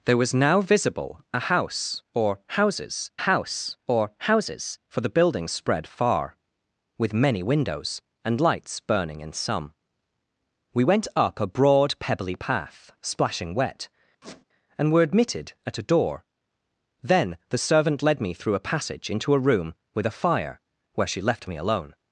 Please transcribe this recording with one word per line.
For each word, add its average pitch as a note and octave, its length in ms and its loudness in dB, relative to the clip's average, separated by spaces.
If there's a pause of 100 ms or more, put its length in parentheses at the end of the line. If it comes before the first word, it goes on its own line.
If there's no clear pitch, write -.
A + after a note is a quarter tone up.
There B2 120 4
was A#2+ 160 0
now C#3+ 280 4
visible F3 600 0 (100)
a A#2+ 80 -2
house - 600 -2 (140)
or G#2 240 0 (180)
houses - 600 -2
house - 580 -4 (140)
or A2+ 220 2 (160)
houses, - 600 -2
for - 140 -4
the A2+ 80 -2
building A#2+ 400 2
spread E2+ 360 -2
far, F#2+ 520 -2 (600)
with G#2+ 160 0
many A2 300 2
windows, F#2 580 -2 (220)
and A#2 180 0
lights D3+ 380 -2
burning E2+ 400 -2
in D#2 140 -12
some; D#2+ 400 -6 (1000)
we B2 120 2
went G3+ 280 2
up A2+ 280 0
a G#2 60 0
broad C#3 520 4
pebbly F#2 380 -4
path, - 640 -6
splashing - 520 -4
wet, A#2 360 -4 (880)
and D3+ 160 2
were E3 140 6
admitted E3 460 0 (120)
at - 140 -6
a G#2+ 40 -8
door; G2+ 420 0 (800)
then A#2 320 2 (140)
the D#3 320 2
servant D3 200 0
led D3 180 2
me F#2 120 -2
through G2+ 240 0
a - 120 -6
passage - 400 -6
into G#2+ 240 0
a C#3 100 4
room F#2+ 300 2 (220)
with G#2+ 120 0
a D#3 300 0
fire, D2 240 -6 (340)
where G2 120 0
she - 140 -6
left A2 260 -2
me F2+ 100 -8
alone. E2+ 380 -4 (160)